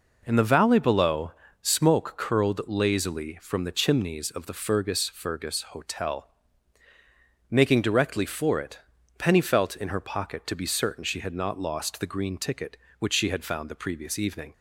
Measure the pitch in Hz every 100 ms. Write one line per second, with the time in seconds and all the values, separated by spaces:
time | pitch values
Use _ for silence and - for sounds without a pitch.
0 | _ _ - 117 110 139 226 233 131 101
1 | 85 78 82 - - _ - - 156 139
2 | - - - 110 101 101 107 101 104 101
3 | 92 80 78 80 - 95 87 - - 143
4 | 92 78 76 - 80 87 - 107 98 92
5 | - - 87 80 78 - - 80 - -
6 | 82 69 - _ _ _ _ _ _ _
7 | _ _ _ _ _ 120 135 127 110 110
8 | 143 - 92 - 156 85 69 - _ _
9 | _ _ 170 180 - 117 95 - 95 95
10 | - 101 95 - - 90 90 - 113 -
11 | 82 90 90 87 92 92 90 78 - -
12 | 92 98 98 92 - - - - _ _
13 | 107 - 101 90 - 80 78 76 95 80
14 | 76 - 104 87 76 -